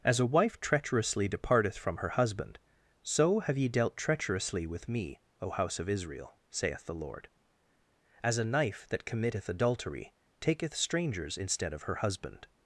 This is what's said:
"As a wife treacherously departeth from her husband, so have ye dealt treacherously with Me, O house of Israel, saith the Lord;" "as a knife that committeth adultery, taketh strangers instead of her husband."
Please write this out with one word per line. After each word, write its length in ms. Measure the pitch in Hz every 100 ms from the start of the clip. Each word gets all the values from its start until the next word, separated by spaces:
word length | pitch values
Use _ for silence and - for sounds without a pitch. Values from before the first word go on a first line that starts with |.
"As 160 | - 120
a 60 |
wife 340 | 123 156 220 -
treacherously 680 | - 147 - 123 - 107 98
departeth 500 | 104 - 120 104 -
from 200 | - 82
her 120 | 85
husband, 480 | - 123 101 53 - _ _ _ _
so 360 | - - 160 214
have 140 | 170
ye 120 | 139 131
dealt 280 | 123 117
treacherously 720 | - - 156 - 95 - 95
with 240 | 82 85 -
Me, 300 | 117 80 - _ _
O 100 | 98
house 260 | - 90 -
of 80 | 87
Israel, 520 | 101 87 67 64 _ _
saith 380 | - 87 71 -
the 80 |
Lord;" 340 | 82 76 - - _ _ _ _ _ _ _ _ -
"as 160 | 117 117
a 40 |
knife 440 | 113 139 143 - -
that 160 | -
committeth 420 | - 113 117 104 -
adultery, 640 | 90 120 123 - 69 50 _ _ _
taketh 360 | - 160 160
strangers 600 | - - 165 170 95 73 -
instead 340 | 95 - 87
of 120 | 76
her 120 | -
husband." 520 | 92 107 95 71 50 - _